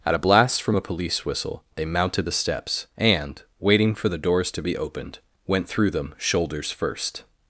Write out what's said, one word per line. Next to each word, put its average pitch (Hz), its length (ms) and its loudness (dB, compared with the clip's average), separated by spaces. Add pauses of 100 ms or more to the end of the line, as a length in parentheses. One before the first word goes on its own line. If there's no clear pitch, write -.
At 82 100 2
a 82 40 2
blast 101 440 4
from 107 140 2
a 95 80 2
police 87 440 -4
whistle - 380 -6 (120)
they 80 100 -2
mounted 87 400 0
the - 80 -2
steps - 560 -4 (100)
and, 80 440 0 (180)
waiting 107 360 4
for 107 140 -2
the 87 80 -2
doors 90 340 0
to 87 100 -6
be 85 140 -2
opened, 73 440 -8 (280)
went 95 200 0
through 104 240 2
them 71 260 -4
shoulders 76 540 -2
first. - 520 -6 (260)